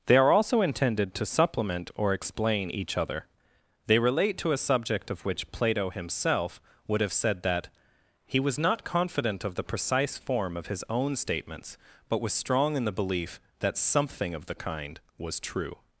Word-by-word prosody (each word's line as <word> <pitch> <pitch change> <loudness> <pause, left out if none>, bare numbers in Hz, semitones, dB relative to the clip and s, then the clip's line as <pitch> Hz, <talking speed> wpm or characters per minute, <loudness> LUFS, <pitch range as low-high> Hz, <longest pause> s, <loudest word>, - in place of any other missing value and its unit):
They 125 - +9
are 135 +1 +8
also 220 +2 +5
intended 115 - +1
to - - -1
supplement 105 - +1
or 105 -2 +2
explain 105 -1 -1
each 95 - -4
other. - - -2 0.6
They 110 +1 +7
relate 135 - +3
to 165 - 0
a 145 - +2
subject 125 -4 0
of - - -7
which - - -3
Plato 110 -5 +1
himself 85 -1 -1 0.3
would 105 0 +1
have 105 -3 +1
said 105 -6 +1
that 90 -2 0 0.6
'he 130 - +2
was 135 -1 0
not 170 +9 +2
confident 175 - -1
of 100 -3 -4
the - - -5
precise 135 +2 +1
form 100 -10 -2
of 85 - -8
his 100 -3 -4
own 130 +5 0
statements, - - -4 0.3
but - - 0
was - - -1
strong 145 +4 +2
in 130 -4 0
the 105 -3 -2
belief 90 -4 -2 0.2
that - - -1
something 140 -11 +1
of 80 - -9
the - - -6
kind 75 -1 -7 0.2
was - - -4
true.' - - -5
110 Hz, 180 wpm, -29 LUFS, 95-140 Hz, 0.6 s, They